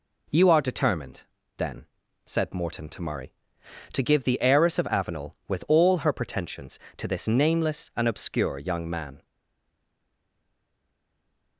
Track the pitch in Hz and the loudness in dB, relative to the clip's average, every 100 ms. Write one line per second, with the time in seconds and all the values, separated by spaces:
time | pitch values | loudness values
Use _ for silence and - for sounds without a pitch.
0 | _ _ _ 160 180 160 135 - 127 87 | _ _ _ 4 6 6 2 0 0 0
1 | 67 - _ _ _ - 78 58 - _ | -6 -16 _ _ _ -6 -6 -6 -16 _
2 | _ _ - - 95 90 85 - 78 - | _ _ -4 -2 -2 -2 -4 -4 -10 -6
3 | 82 71 65 _ _ _ - - - - | -6 -6 -10 _ _ _ -20 -20 -6 -4
4 | 123 147 131 123 127 143 165 - 143 104 | 2 2 2 2 4 4 4 2 0 0
5 | 92 80 73 _ - 95 - 156 180 180 | 0 -6 -8 _ -6 -6 2 4 6 4
6 | 147 - 117 - 85 - 69 - - - | 0 -2 -4 -4 -4 -8 -10 -12 -12 -10
7 | 95 92 - 117 156 165 160 147 - - | -4 -2 2 2 4 2 0 -2 -6 -2
8 | 117 107 - 123 90 69 78 85 82 85 | -2 0 -2 0 0 -2 -4 -4 -2 -4
9 | 73 69 _ _ _ _ _ _ _ _ | -6 -14 _ _ _ _ _ _ _ _
10 | _ _ _ _ _ _ _ _ _ _ | _ _ _ _ _ _ _ _ _ _
11 | _ _ _ _ _ | _ _ _ _ _